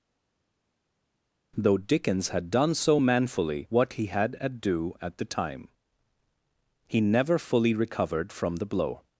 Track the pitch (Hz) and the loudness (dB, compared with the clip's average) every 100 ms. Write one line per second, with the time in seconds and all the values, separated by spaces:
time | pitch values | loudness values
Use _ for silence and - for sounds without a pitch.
0 | _ _ _ _ _ _ _ _ _ _ | _ _ _ _ _ _ _ _ _ _
1 | _ _ _ _ _ - 104 98 95 - | _ _ _ _ _ 2 4 4 2 0
2 | - 95 92 92 85 113 156 156 - 151 | 0 -2 -2 -4 -2 0 2 2 2 4
3 | 127 123 127 - 80 73 69 113 127 - | 4 2 0 -2 -2 -4 0 0 0 -2
4 | 104 101 107 - 135 123 104 82 82 - | -4 -2 -2 -2 -8 -4 -2 0 -2 -6
5 | 87 - 117 - 82 69 - _ _ _ | -10 -8 -6 -4 -6 -8 -16 _ _ _
6 | _ _ _ _ _ _ _ _ _ 117 | _ _ _ _ _ _ _ _ _ 0
7 | 104 113 143 170 - 123 117 110 113 - | 4 2 2 -2 2 2 2 0 -2 -2
8 | 87 80 - - 90 85 104 98 73 60 | -2 -4 -6 -6 -4 -4 -4 -2 -2 -6
9 | _ | _